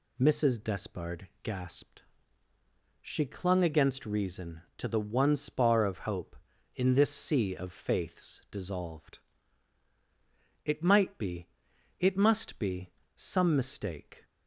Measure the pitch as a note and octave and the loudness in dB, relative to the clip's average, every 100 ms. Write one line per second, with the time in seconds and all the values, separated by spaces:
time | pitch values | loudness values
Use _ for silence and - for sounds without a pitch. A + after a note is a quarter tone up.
0 | _ - C3+ D3+ C#3+ A#2 - G2 - - | _ 0 2 4 0 0 -4 -4 -6 -8
1 | E2+ F2 F#2 _ - F#2+ F2+ - - - | -8 -8 -12 _ -8 -6 -8 -12 -16 -20
2 | _ _ _ _ _ _ _ _ _ _ | _ _ _ _ _ _ _ _ _ _
3 | - - C3+ - F3+ F#3 F3 D3+ C#3 C3 | -10 -4 -4 -2 2 4 4 4 2 0
4 | A2 G#2 F#2+ F2 E2+ D#2+ _ - A#2 A2 | -2 0 0 -4 -8 -10 _ -8 -2 -2
5 | G#2+ A2+ C#3+ D3 - - A#2 A#2 G#2 F#2 | 0 0 2 2 -2 2 4 4 2 0
6 | - F#2+ - - _ _ _ - B2+ B2+ | -4 -4 -6 -18 _ _ _ 0 2 4
7 | C#3+ - - C#3+ G2+ F2+ F#2 - - G#2 | 4 2 0 0 0 -2 -8 -8 -2 -2
8 | E2 - - - _ G2+ F#2 F#2 E2+ D#2+ | -2 -8 -14 -14 _ -8 -6 -6 -6 -10
9 | - - _ _ _ _ _ _ _ _ | -16 -20 _ _ _ _ _ _ _ _
10 | _ _ _ _ _ _ - D3 E3+ G#3 | _ _ _ _ _ _ -4 -2 4 4
11 | F#3+ _ G2 F2 - _ _ _ _ _ | 2 _ -6 -6 -12 _ _ _ _ _
12 | F#3 F#3+ G#3 G#3+ - - G2+ F2+ F#2 _ | 0 2 2 2 -4 -4 -4 -4 -8 _
13 | _ - - F#3 F3 D3 B2 - F#2+ D2+ | _ -10 -2 2 2 2 0 -4 -6 -8
14 | _ - _ _ | _ -20 _ _